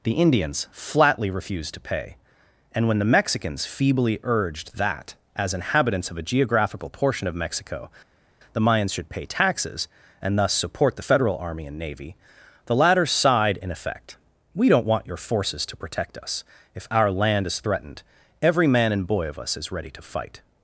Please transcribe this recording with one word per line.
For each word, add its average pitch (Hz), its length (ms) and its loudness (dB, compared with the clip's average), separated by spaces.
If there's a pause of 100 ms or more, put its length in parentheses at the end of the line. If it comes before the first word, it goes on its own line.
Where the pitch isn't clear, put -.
The 110 100 0
Indians 117 580 2
flatly 143 580 2
refused 92 460 -6
to - 40 -14
pay, 73 360 -6 (580)
and 113 140 2
when 110 100 2
the 104 160 4
Mexicans 98 540 -2
feebly 127 560 2
urged 98 520 -4
that, 95 380 -4 (220)
as 98 180 -2
inhabitants 98 560 0
of 85 80 -8
a 82 60 -6
geographical 110 640 0
portion 127 380 -2
of 85 80 -6
Mexico, 80 560 -8 (600)
the 113 80 0
Mayans 110 320 2
should - 160 -8
pay 82 160 -8
taxes - 640 -4 (320)
and 98 180 0
thus 98 140 2
support - 420 0
the - 80 -10
Federal - 380 2
Army 82 280 -8
and 71 140 -10
Navy, 76 380 -10 (480)
the 120 100 0
latter 170 300 6
sighed 110 540 2
in 92 120 -6
effect, - 460 -10 (360)
"We 220 140 2
don't 151 180 6
want 110 220 0
your 87 100 -6
forces 98 500 -2
to - 100 -16
protect - 400 -8
us. - 260 -10 (320)
If - 160 -14
our 110 220 4
land 101 340 2
is - 140 -6
threatened, 90 420 -4 (380)
every 165 260 4
man 120 240 4
and 98 160 0
boy 90 220 0
of 73 100 -10
us - 160 -6
is 82 160 -10
ready 87 200 -8
to - 100 -18
fight. - 400 -10 (220)